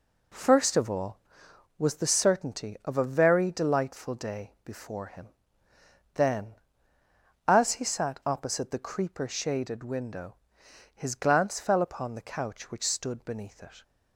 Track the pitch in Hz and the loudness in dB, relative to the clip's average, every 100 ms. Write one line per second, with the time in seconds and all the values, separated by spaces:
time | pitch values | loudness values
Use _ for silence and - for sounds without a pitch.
0 | _ _ _ - - 269 - 165 113 98 | _ _ _ -4 6 6 6 0 0 -4
1 | 95 - _ - - - _ _ 151 - | -4 -10 _ -20 -20 -20 _ _ -2 0
2 | 156 - 196 185 139 - 107 107 - 135 | 0 4 4 2 -4 -8 -10 -8 -4 -2
3 | 127 135 165 175 185 175 156 139 135 - | 0 6 8 8 4 0 2 2 0 -6
4 | - 120 110 104 98 _ - 110 - 104 | -10 -6 -6 -8 -12 _ -16 -16 -10 -10
5 | 98 - 110 _ _ _ _ _ _ _ | -10 -14 -18 _ _ _ _ _ _ _
6 | _ - 139 117 101 107 _ _ _ _ | _ 2 2 2 -6 -16 _ _ _ _
7 | _ _ _ _ - 202 240 - 247 - | _ _ _ _ 6 6 6 -2 -4 -2
8 | 151 135 - 135 127 - 127 131 - - | -4 -2 -4 -2 -4 -6 -4 -6 -6 -4
9 | 185 - 131 - 156 135 120 113 123 131 | -4 -4 -6 -4 -2 -2 -4 -8 -6 -6
10 | 123 98 90 - _ _ - - - _ | -6 -10 -12 -16 _ _ -20 -20 -20 _
11 | 135 123 143 147 196 - - 185 180 - | -8 -2 4 4 2 -4 0 2 2 -4
12 | 123 113 - - 120 - - 117 - - | -8 -8 -10 -8 -8 -8 -14 -6 -4 -4
13 | 127 123 - 110 98 - 90 - _ _ | -6 -8 -8 -10 -10 -16 -20 -20 _ _
14 | _ | _